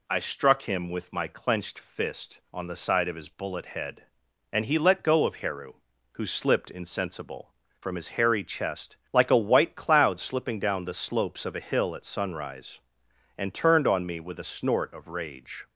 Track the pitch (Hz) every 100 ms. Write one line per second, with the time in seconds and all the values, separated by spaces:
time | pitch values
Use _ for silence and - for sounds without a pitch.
0 | _ 92 - - 139 135 - 92 87 87
1 | - 87 82 - - 110 - - - -
2 | 87 - - - _ 90 87 85 - 92
3 | 87 82 76 - 95 90 - - 71 69
4 | _ _ _ _ _ 107 110 156 165 190
5 | 156 160 117 - 90 71 67 - _ _
6 | _ - 104 - 139 117 - 90 87 -
7 | 92 - 82 62 - _ _ _ 95 90
8 | - - 117 110 90 - 87 76 - -
9 | _ 127 127 123 104 127 170 - - 151
10 | 123 92 - 131 123 110 104 95 90 82
11 | - 117 95 - 95 85 - 131 95 80
12 | - - 98 82 71 67 - - _ _
13 | _ _ _ - 98 - 165 165 127 95
14 | 90 85 82 85 82 - 131 110 76 80
15 | 78 87 80 67 64 - -